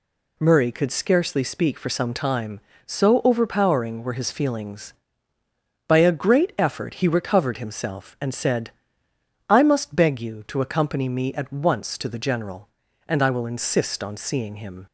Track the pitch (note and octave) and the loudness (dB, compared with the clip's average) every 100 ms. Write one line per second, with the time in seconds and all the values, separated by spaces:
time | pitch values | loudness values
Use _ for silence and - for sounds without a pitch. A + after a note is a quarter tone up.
0 | _ _ _ _ D#3+ D#3+ B2 - C3 - | _ _ _ _ 6 6 4 -2 -4 -4
1 | - F3+ E3+ C#3 C3 - D#3+ - B2 - | 2 2 2 -2 -4 0 -2 0 -6 -2
2 | A#2+ A#2 C3+ B2+ A2 G2+ _ _ - - | -4 -2 -2 -2 -4 -10 _ _ -14 2
3 | G3+ A#3+ B3+ A#3 A3 G3+ G3 C#3 A2+ A2+ | 4 6 4 2 0 2 2 2 0 -6
4 | A#2+ B2 A#2+ - C#3 A2+ G#2 G#2 - _ | -6 -4 -6 -2 -4 -2 -8 -12 -16 _
5 | _ _ _ _ _ _ _ _ - D#3+ | _ _ _ _ _ _ _ _ 2 4
6 | F3 D#3+ F#3 B3+ F#4 - D#3 - - - | 4 2 4 4 2 0 -2 -2 -12 -2
7 | F3 E3+ - G3 C3+ A2 A2 - G#2+ F#2+ | 0 0 2 2 2 -4 -8 -6 -8 -8
8 | - _ C#3 - C#3+ A#2+ A2+ _ _ _ | -14 _ -6 -2 0 0 -4 _ _ _
9 | _ _ _ _ - G#3+ D4 C#4+ - D3 | _ _ _ _ 4 6 6 2 0 2
10 | D#3+ B2+ A2+ A2 - C3+ C3 D#3+ D3+ C#3 | 2 2 -8 -10 -6 -4 -2 0 0 -2
11 | C3 B2+ C3 C#3+ C3+ C#3 E3 C3 - - | -2 -2 -4 -4 -8 -2 -2 -2 -6 -8
12 | A#2+ A2+ C#3 A#2+ G#2 F2+ - _ _ _ | -8 -4 -4 -4 -6 -12 -16 _ _ _
13 | - D#3 C3+ B2 A#2 A#2+ - - - - | -4 0 2 0 -4 -6 -2 -2 -2 -6
14 | G2+ G#2 - C3+ G#2+ G#2 G#2+ F#2 F#2 | -8 -8 -6 -4 -4 -8 -12 -14 -16